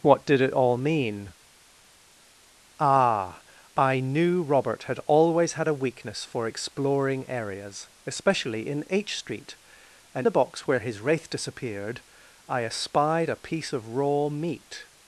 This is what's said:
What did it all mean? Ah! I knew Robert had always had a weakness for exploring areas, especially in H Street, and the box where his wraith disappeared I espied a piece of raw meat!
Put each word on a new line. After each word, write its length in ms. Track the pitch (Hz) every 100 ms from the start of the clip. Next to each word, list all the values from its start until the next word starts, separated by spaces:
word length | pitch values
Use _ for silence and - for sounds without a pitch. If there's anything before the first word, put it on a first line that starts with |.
What 240 | 151 135
did 160 | - 139
it 120 | 131
all 240 | 139 127 120
mean? 560 | 139 160 117 104 101 - - - _ - _ _ _ - - _ _ _ _ -
Ah! 640 | 147 135 123 107 92 87 - - - -
I 220 | 135 131
knew 420 | 131 143 175 180
Robert 420 | 147 139 120 107
had 160 | - 123
always 480 | - 151 165 165 165
had 140 | 156 160
a 60 |
weakness 540 | 143 131 - 117 101 -
for 180 | 127 113
exploring 840 | - - - 139 139 135 135 127
areas, 580 | 123 107 98 101 98 - _ -
especially 600 | - - 190 - 110 -
in 160 | 147 -
H 260 | 190 208
Street, 400 | - - 107 - - - - - - -
and 120 | 131
the 80 | 123
box 360 | 143 127 - -
where 120 | 131
his 200 | 123 104
wraith 300 | 120 160 -
disappeared 720 | - - - 127 101 101 123 - - - - -
I 160 | 131
espied 640 | 113 - - 151 147 165 160
a 60 |
piece 380 | 113 - 165 -
of 140 | 135 113
raw 420 | 120 143 143 147
meat! 580 | 147 170 131 - - - _